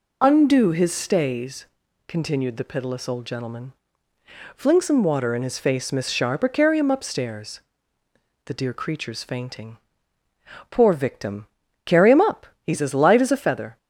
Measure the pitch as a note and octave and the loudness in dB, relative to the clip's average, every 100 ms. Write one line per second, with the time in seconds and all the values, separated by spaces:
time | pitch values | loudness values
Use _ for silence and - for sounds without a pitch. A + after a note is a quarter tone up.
0 | _ _ C4+ D4+ C#4+ C4+ G3+ D#3+ F3 - | _ _ 4 4 4 4 2 2 -2 -2
1 | - F#3+ C#3 B2 B2+ - - _ _ _ | -2 -2 -2 -6 -10 -14 -20 _ _ _
2 | - E3+ D#3 C#3+ B2+ A2+ - C#3+ B2+ B2 | -10 -8 -4 -4 -4 -6 -8 -8 -6 -8
3 | - B2 A#2 A#2+ A#2 A#2 B2+ _ _ _ | -6 -8 -8 -10 -10 -12 -16 _ _ _
4 | _ _ _ - - - C4 F4 F4+ C#4+ | _ _ _ -20 -20 -2 2 2 2 0
5 | F3+ C#3+ B2 A#2+ B2+ - D3 C3 - C3+ | 2 0 0 -2 -6 -4 -2 -2 -4 -4
6 | - - A#2+ C#3 B3+ - D4+ D#4 C#4 C4+ | -4 -2 -2 0 -2 2 2 2 0 -2
7 | - - B2 G#2+ G#2+ - _ _ _ _ | -4 -6 -6 -8 -14 -18 _ _ _ _
8 | _ _ _ _ - C3 C3 - - D#3 | _ _ _ _ -12 -6 -4 -4 -8 -6
9 | - A2+ - B2+ B2+ - A2+ A2+ _ _ | -8 -12 -8 -8 -8 -12 -16 -18 _ _
10 | _ _ _ _ - - - - A3+ D#3 | _ _ _ _ -20 -20 -8 4 4 4
11 | C3 - G#2+ G2+ G#2 _ _ _ - E3+ | -2 -4 -8 -8 -14 _ _ _ 2 6
12 | G#3 C#4+ G#4+ - - _ - D3+ C#3+ C3+ | 8 8 4 -2 -16 _ -8 -4 -2 4
13 | D#3 A#3 B3+ C4+ E3+ A#2+ A2 - | 6 6 4 0 -2 -4 -10 -14